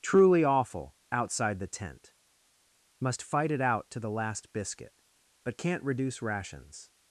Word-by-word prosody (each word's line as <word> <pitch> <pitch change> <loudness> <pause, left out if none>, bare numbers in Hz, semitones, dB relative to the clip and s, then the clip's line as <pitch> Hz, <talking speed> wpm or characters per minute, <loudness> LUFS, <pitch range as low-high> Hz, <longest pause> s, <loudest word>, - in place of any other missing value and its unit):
Truly 185 -4 +8
awful 130 - +1 0.2
outside 115 -4 0
the 95 - -7
tent. - - -11 0.9
Must 130 -2 -2
fight 150 +1 +1
it 145 -3 0
out 125 -2 +1
to - - -8
the 110 -2 -6
last 110 -1 -4
biscuit, 105 -3 -8 0.4
but - - -6
can't 175 -4 -2
reduce 135 -2 -2
rations." 100 - -7
120 Hz, 145 wpm, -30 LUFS, 105-140 Hz, 0.9 s, Truly